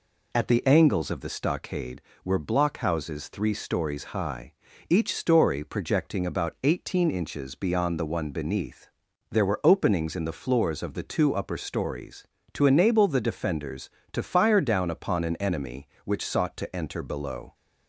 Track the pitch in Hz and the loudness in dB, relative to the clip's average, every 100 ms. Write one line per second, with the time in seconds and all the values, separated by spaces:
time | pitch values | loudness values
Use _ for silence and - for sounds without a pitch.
0 | _ _ _ 120 110 117 131 151 160 95 | _ _ _ -4 2 2 6 6 6 4
1 | 73 78 73 - 90 71 - 82 64 62 | -2 -4 -6 -4 -2 -2 -4 -6 -6 -10
2 | _ _ 92 92 73 120 147 - 110 82 | _ _ -2 -2 2 2 2 0 0 0
3 | 76 76 - - 107 104 - 98 78 71 | -2 -8 -10 -2 -2 -2 -2 -2 -2 -4
4 | - 101 80 62 64 _ _ - _ 190 | -6 -6 -4 -6 -12 _ _ -20 _ 2
5 | 220 - - 165 110 71 76 107 82 101 | 2 -4 2 4 4 0 -4 -6 0 -2
6 | - 101 90 82 85 - 139 180 - 180 | 0 -4 -2 -2 -4 0 0 0 -2 0
7 | 175 92 80 73 67 - 92 90 87 82 | 0 0 -4 -6 -10 -4 -2 0 0 -2
8 | 78 82 78 80 78 101 67 - - _ | -2 -2 -2 -4 -2 -2 -2 -10 -20 _
9 | _ _ _ 110 98 101 151 190 131 92 | _ _ _ 0 0 2 4 4 4 2
10 | 80 90 80 - - 123 92 78 82 78 | 0 -2 -4 -6 -2 0 0 -2 -6 -8
11 | 80 - 147 101 - 85 - 117 85 64 | -6 0 2 2 -2 -6 -4 -4 -4 -6
12 | 53 - _ _ _ - 143 139 208 220 | -12 -18 _ _ _ 0 4 6 6 4
13 | 202 135 110 - 104 80 71 67 - _ | 4 2 0 -2 -2 -2 -4 -8 -12 _
14 | _ - 107 180 220 208 127 98 90 80 | _ -8 0 2 4 4 4 2 0 -2
15 | - 87 82 82 101 80 65 64 - _ | -2 -2 0 -2 -2 -2 -4 -10 -14 _
16 | - 101 - - 90 - 90 90 78 85 | -4 -4 -2 -2 -4 -6 -8 -6 -6 -6
17 | 67 73 71 62 58 _ _ _ | -6 -6 -4 -8 -12 _ _ _